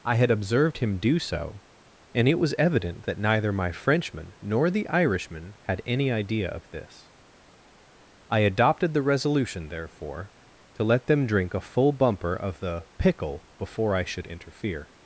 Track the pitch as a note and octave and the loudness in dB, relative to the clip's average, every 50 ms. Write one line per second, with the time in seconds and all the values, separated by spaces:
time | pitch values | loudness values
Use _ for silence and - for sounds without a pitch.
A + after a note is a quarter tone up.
0 | _ A#2 A#2+ A#2 B2 A#2+ A2+ G#2+ G2+ F#2+ A2+ B2+ D3+ E3 D3+ - B2 G#2+ G2 F#2 | _ 0 2 4 4 4 4 0 2 0 2 2 2 2 0 -2 -2 -2 -2 0
1 | - A2+ D#3 E3+ - - E2+ D#2+ D2+ D2 F2+ G2+ - - - - - - - _ | 2 2 2 2 0 -2 -6 -6 -6 -8 -10 -14 -20 -20 -20 -20 -20 -20 -20 _
2 | - - - A#2+ A#2 C3 E3 - E3+ D3 - - D3 F3+ E3 A2+ F2+ F2 E2 - | -20 -4 0 2 4 4 4 4 2 0 2 2 2 4 2 2 0 0 -8 -6
3 | - - F#2 F#2+ G2+ G#2+ A2 A2 G#2 G#2+ G2+ G2 F#2 F2+ - - - C3+ C#3+ F3 | -6 -6 -4 0 2 2 2 2 2 0 0 0 -2 -2 -4 -2 0 2 2 2
4 | E3+ - - D#2+ D#2+ F2+ - - - G2+ G#2+ A#2 D3+ F3+ F3+ G#3+ G#3 - D3 F3+ | 0 -4 -10 -10 -12 -12 -16 -12 -4 -2 0 2 2 2 0 -2 -4 0 0 2
5 | F3+ C3 F#2+ E2 - - E2 D#2+ E2 F#2+ G2+ - - - F#2+ - - - A#2+ C3 | 2 2 2 0 -2 -6 -12 -12 -12 -14 -16 -10 -6 -6 -6 -4 -4 -4 -2 0
6 | C#3+ C3 A#2+ A2 G#2 G2 A2 A2 G2 E2+ - D#2+ - - - D#2 - - - - | 0 0 0 -2 -2 -2 -2 -2 -2 -2 -6 -8 -12 -12 -14 -14 -14 -14 -20 -20
7 | - - _ - - - _ _ _ - - - _ - - - - _ _ - | -20 -20 _ -20 -20 -20 _ _ _ -20 -20 -20 _ -20 -20 -20 -20 _ _ -20
8 | - - - - - - A2+ A2 G#2+ G2+ F#2+ G#2 A#2+ C#3 D#3 - F3+ E3+ D3+ D3+ | -20 -20 -20 -20 -8 0 2 4 4 4 4 4 4 4 4 2 -2 0 0 0
9 | C3+ C#3+ C#3 C3+ - D3 D3 C#3+ B2 - - F#2 E2 D#2 E2+ E2 E2 D#2+ - - | 2 2 0 2 2 2 2 2 0 0 -4 -10 -10 -8 -8 -10 -10 -12 -12 -10
10 | D#2+ D2 C#2 D#2+ G2 - _ - - - - - - _ - - A2 A2 A#2 C3 | -10 -8 -8 -10 -10 -12 _ -20 -20 -20 -20 -20 -20 _ -6 -2 2 2 2 2
11 | - - D3+ D3 C3+ A2+ G#2+ G2 F2+ F2+ - F#2 - - - B2+ C3 D3 C#3+ C3 | 4 2 2 2 4 4 2 2 2 2 -4 -6 -6 -2 0 2 4 4 4 4
12 | C3+ B2 G#2 - - E2+ F#2 - - G2 F2+ - F#2+ F2+ E2+ E2 - - _ - | 2 2 2 0 -2 -4 -4 -2 -4 -6 -6 -6 -6 -6 -6 -6 -10 -12 _ 2
13 | - F#3 E3+ - - D2+ C#2 - - - - - G#2 - - - A2 G#2+ G2 F#2 | 2 2 2 2 -6 -6 -6 -8 -12 -20 -12 -12 -12 -8 -4 -2 0 0 0 0
14 | F2+ - - F2+ E2+ - E2+ F2+ - - - - - G#2+ E2+ D2 C#2+ - - - | -2 -4 -6 -10 -10 -10 -14 -16 -16 -20 -14 -8 -6 -6 -6 -6 -10 -14 -20 -20
15 | - | -20